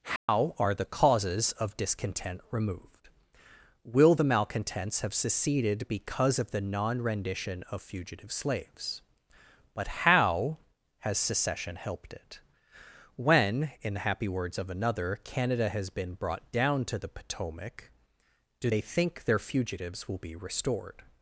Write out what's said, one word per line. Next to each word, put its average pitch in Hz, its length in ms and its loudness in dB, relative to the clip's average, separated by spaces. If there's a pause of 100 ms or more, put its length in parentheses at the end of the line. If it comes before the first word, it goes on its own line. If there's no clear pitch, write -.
How 113 540 0
are 104 160 2
the 98 120 -2
causes 107 680 4
of 107 240 -4
discontent 95 640 -4 (100)
removed? 107 580 -4 (760)
Will 143 320 8
the 151 120 6
malcontents 107 760 0
have 104 120 -2
seceded 117 760 0
because 127 520 0
of 117 120 -2
the 101 120 -2
non 104 380 -2
rendition 95 720 -4
of 101 120 -8
fugitive - 500 -10
slaves? - 680 -6 (720)
But 101 140 -2
how 135 720 4 (400)
has 104 200 -2
secession - 580 -4
helped - 360 -8
it? - 280 -18 (760)
When, 135 640 4
in 104 140 -2
the 98 60 -4
happy 101 280 0
words 90 280 -4
of 92 140 -4
another, 98 520 -2
Canada 123 460 0
has 95 220 -4
been 92 240 -6
brought - 360 -6
down 131 360 0
to - 120 -4
the - 100 -8
Potomac, - 840 -10 (720)
do 123 100 2
they 110 160 2
think - 420 -2
their 110 160 2
fugitives 92 680 -4
will 95 120 -6
be 82 160 -10
restored? 92 680 -6 (180)